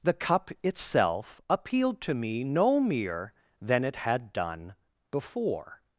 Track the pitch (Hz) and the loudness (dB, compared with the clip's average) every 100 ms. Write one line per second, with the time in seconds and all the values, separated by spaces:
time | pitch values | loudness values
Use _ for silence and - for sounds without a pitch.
0 | - 165 - 180 - - 185 - - 139 | 0 0 2 0 0 -6 -6 -4 0 4
1 | 90 87 - - - 185 - 254 254 226 | 4 0 -8 -20 -2 -2 2 0 0 -2
2 | - 127 113 113 135 151 220 285 254 127 | -4 -2 -2 -4 -2 2 4 4 2 0
3 | 95 85 98 _ _ _ 107 123 131 - | -2 -4 -8 _ _ _ 0 2 2 -2
4 | 117 123 113 - 85 82 85 98 _ _ | -2 -2 -2 -4 -4 -6 -12 -18 _ _
5 | _ 139 - 240 214 82 69 - _ | _ -6 -6 -4 -2 -2 -6 -20 _